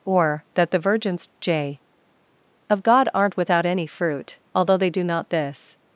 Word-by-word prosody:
or 165 -5 +1
that 175 -2 +2
the 185 - +2
virgins 195 -2 -1
j 145 -5 -1 0.9
of 205 -2 +1
God 245 +4 +6
aren't 195 0 +2
without 175 -1 +2
any 175 -1 0
fruit, 155 -3 -5 0.2
although 185 +1 +4
they 190 -1 +1
do 180 +1 -2
not 170 -1 -3
this 145 -5 -4
175 Hz, 160 wpm, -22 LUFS, 160-190 Hz, 0.9 s, God